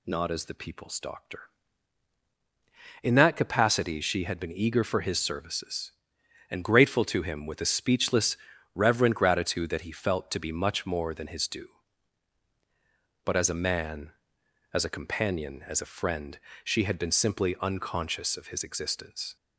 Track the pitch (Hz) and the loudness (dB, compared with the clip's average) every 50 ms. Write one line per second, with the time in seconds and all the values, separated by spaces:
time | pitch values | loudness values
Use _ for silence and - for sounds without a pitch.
0 | _ - 87 85 85 85 85 85 - - - _ - 85 80 - - - - - | _ -4 -2 -2 -2 -2 -2 -4 -6 -8 -10 _ -12 -14 -12 -14 -14 -10 -10 -10
1 | - - - - _ _ - - - _ _ _ _ _ _ _ _ _ _ _ | -8 -10 -12 -14 _ _ -18 -18 -18 _ _ _ _ _ _ _ _ _ _ _
2 | _ _ _ _ _ _ _ _ _ _ _ _ _ _ _ - - - - - | _ _ _ _ _ _ _ _ _ _ _ _ _ _ _ -20 -20 -20 -20 -4
3 | - 123 120 135 151 165 - - - - - 131 113 107 - - - 87 78 78 | 0 4 8 8 8 6 6 2 -2 4 6 6 6 6 4 2 0 -2 -4 -4
4 | - - - 98 85 90 95 85 90 82 85 95 107 117 113 120 107 - - 104 | -4 -2 -2 -2 -2 -2 -4 -6 -6 -8 -4 0 0 2 2 2 0 2 0 0
5 | 82 95 87 - - - 76 71 73 - - - - - - - - - _ _ | 0 0 0 0 -2 -2 -4 -6 -8 -8 -8 -8 -8 -8 -10 -10 -10 -10 _ _
6 | _ _ _ _ _ _ _ - - _ 104 92 87 110 107 123 139 - - 123 | _ _ _ _ _ _ _ -20 -12 _ -8 -6 0 6 8 8 8 8 6 0
7 | 104 - - 95 82 82 78 73 73 78 76 - 104 - - - - 131 127 123 | 0 2 0 -2 -2 -2 -6 -6 -6 -8 -6 -2 0 0 0 2 2 2 2 2
8 | - - - 113 - - - - - - - - _ _ _ 85 101 113 120 117 | 2 4 4 4 4 2 -2 -2 -10 -20 -20 -20 _ _ _ 4 4 4 6 6
9 | 123 117 107 - 98 92 87 85 85 - - 90 85 80 85 80 87 82 80 - | 4 2 4 4 4 4 4 4 2 0 0 -2 -2 -2 -2 -4 -4 -8 -14 -4
10 | - 104 92 92 - _ - 92 82 80 80 85 95 101 - - - 95 90 85 | -2 0 0 0 -2 _ -6 -6 -4 -4 -4 0 0 0 0 -2 -4 -2 -4 -2
11 | 82 82 80 78 78 76 - - - - - - - - _ _ _ _ _ _ | -2 -4 -6 -8 -10 -10 -6 -6 -6 -6 -6 -12 -14 -18 _ _ _ _ _ _
12 | _ _ _ _ _ _ _ _ _ _ _ _ _ _ _ _ _ _ _ _ | _ _ _ _ _ _ _ _ _ _ _ _ _ _ _ _ _ _ _ _
13 | _ _ _ _ _ 98 87 90 87 - 85 82 90 92 90 85 80 78 78 73 | _ _ _ _ _ 0 2 2 2 2 0 0 0 0 0 0 -2 -6 -8 -10
14 | 73 76 _ _ _ _ _ _ _ _ _ _ _ _ - - - 82 - 90 | -12 -14 _ _ _ _ _ _ _ _ _ _ _ _ -2 -2 -2 -2 -6 -8
15 | 69 - - - 110 101 92 80 76 69 69 69 - - 76 - - - - - | -8 -8 -4 -2 -2 -2 -2 -4 -6 -8 -10 -14 -12 -6 -6 -6 -6 -6 -8 -4
16 | - 90 82 76 73 71 - - _ - - - _ - - 117 98 98 95 80 | -2 -2 -2 -4 -6 -10 -14 -16 _ -20 -20 -14 _ -2 -2 0 0 0 -2 -4
17 | 87 82 - - - 110 95 - 98 90 90 - 95 95 95 92 - - - 87 | -2 0 2 2 2 2 0 0 0 0 0 -2 -2 -2 -2 -4 -6 -4 -4 -4
18 | 80 73 - - - - - - - - - - - 78 - - 78 - - - | -4 -4 -6 -6 -4 -6 -6 -6 -10 -10 -8 -8 -8 -6 -6 -6 -4 -4 -6 -6
19 | - - _ - - - - _ _ _ _ | -8 -16 _ -10 -10 -10 -12 _ _ _ _